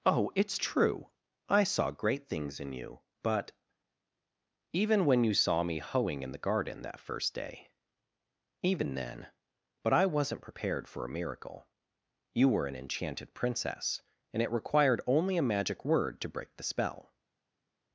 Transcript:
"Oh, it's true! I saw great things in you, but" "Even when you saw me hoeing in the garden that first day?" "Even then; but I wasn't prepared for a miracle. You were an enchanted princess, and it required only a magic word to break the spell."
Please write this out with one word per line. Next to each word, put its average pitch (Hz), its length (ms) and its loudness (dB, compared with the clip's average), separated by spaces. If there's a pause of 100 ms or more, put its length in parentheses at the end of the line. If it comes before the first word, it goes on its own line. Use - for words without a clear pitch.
"Oh, 123 280 4
it's - 240 -2
true! - 500 0 (400)
I 202 160 4
saw 73 280 0
great 113 360 -2
things 73 320 -4
in 69 140 -6
you, 60 280 -10 (200)
but" 110 300 0 (1200)
"Even 202 320 2
when 123 180 6
you 110 120 4
saw 85 260 2
me 85 160 0
hoeing 78 460 -2
in 65 80 -6
the 69 160 -6
garden 82 340 -2
that 55 180 -10
first - 360 -6
day?" - 340 -10 (960)
"Even 151 320 0
then; 120 320 -8 (560)
but 110 100 4
I 175 140 4
wasn't 147 340 -2
prepared 82 460 -4
for - 180 -6
a 64 100 -6
miracle. 71 520 -6 (680)
You 131 160 6
were 90 160 2
an 67 100 -4
enchanted 69 600 -6
princess, - 680 -4 (320)
and 113 80 0
it 107 100 0
required 127 540 2
only 175 320 2
a 151 100 2
magic 101 380 0
word 113 360 0
to 85 80 -6
break - 280 -10
the 123 60 -12
spell." - 500 -4 (800)